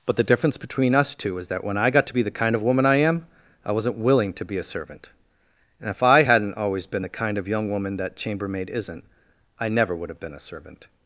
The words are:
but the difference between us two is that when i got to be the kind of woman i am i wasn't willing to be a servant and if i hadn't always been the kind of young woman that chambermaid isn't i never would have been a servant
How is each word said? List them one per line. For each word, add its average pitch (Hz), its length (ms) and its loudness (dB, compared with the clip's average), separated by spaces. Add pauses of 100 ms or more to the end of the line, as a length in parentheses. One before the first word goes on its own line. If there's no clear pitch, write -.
but 120 100 0
the 117 80 0
difference 123 340 2
between 131 380 0
us 139 200 2
two 92 220 -6
is 90 120 -8
that 90 140 -4
when 101 140 -2
i 110 120 2
got 139 180 4
to - 60 -14
be 120 100 2
the 104 80 -2
kind 113 240 0
of 110 60 -2
woman 127 240 2
i 135 120 4
am 160 280 0 (400)
i - 60 -4
wasn't 107 260 -2
willing 113 360 2
to - 120 -8
be 98 120 -6
a 87 60 -4
servant - 480 -12 (680)
and 110 100 -8
if 101 120 -4
i 135 220 8
hadn't 110 360 4
always 98 300 -2
been 98 160 -4
the 92 80 -6
kind 107 300 -4
of 92 100 -6
young 107 220 -2
woman 98 260 -2
that 92 200 -6
chambermaid 98 520 -6
isn't 98 360 -8 (540)
i 113 100 -4
never 107 260 2
would 82 160 -8
have 76 100 -14
been 80 140 -10
a 71 40 -16
servant 78 480 -16 (180)